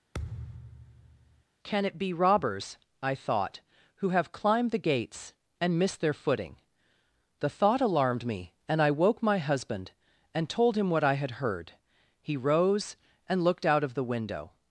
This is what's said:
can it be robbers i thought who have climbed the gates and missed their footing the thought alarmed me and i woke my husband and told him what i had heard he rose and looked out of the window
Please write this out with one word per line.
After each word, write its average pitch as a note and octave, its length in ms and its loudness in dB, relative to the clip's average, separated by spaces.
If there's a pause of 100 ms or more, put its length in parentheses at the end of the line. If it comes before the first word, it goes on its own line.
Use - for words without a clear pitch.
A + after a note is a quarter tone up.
(1600)
can G3+ 220 -2
it F#3 120 -4
be F#3+ 140 -4
robbers E3 680 0 (260)
i C3+ 100 0
thought A2 460 -2 (360)
who F#3+ 140 -2
have F3+ 220 0
climbed A3+ 400 0
the A3 80 -2
gates - 540 -2 (260)
and F3 180 2
missed F#3+ 220 0
their D3+ 140 0
footing G2+ 440 -4 (800)
the D3 120 -2
thought A3 300 2
alarmed C3 460 2
me F#2+ 300 -6 (120)
and D#3 140 2
i D3 80 6
woke E3+ 320 2
my G#3 160 2
husband C3 540 -4 (420)
and D#3+ 160 -2
told A#3 260 2
him G3+ 140 0
what D#3 140 2
i C#3 100 4
had C3+ 280 -4
heard F#2 320 -4 (460)
he D3+ 160 -6
rose E3 600 0 (320)
and F3+ 160 0
looked F3 220 0
out D3+ 180 2
of B2+ 100 -6
the C3+ 100 -2
window G#2 480 -6 (200)